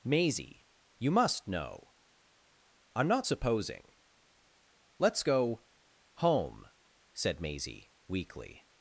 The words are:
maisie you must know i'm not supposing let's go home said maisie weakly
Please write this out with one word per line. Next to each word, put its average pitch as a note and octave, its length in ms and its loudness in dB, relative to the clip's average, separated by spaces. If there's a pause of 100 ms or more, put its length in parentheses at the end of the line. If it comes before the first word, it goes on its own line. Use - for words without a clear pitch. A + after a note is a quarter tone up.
maisie D3 600 0 (320)
you B2+ 140 0
must A3+ 360 2
know C#2 460 -6 (1000)
i'm C3+ 140 2
not B3+ 180 0
supposing - 720 -2 (1040)
let's G#3 240 2
go B2+ 420 2 (540)
home D#2 500 2 (460)
said - 280 -2
maisie C#2+ 500 -8 (180)
weakly D#2 560 -8 (160)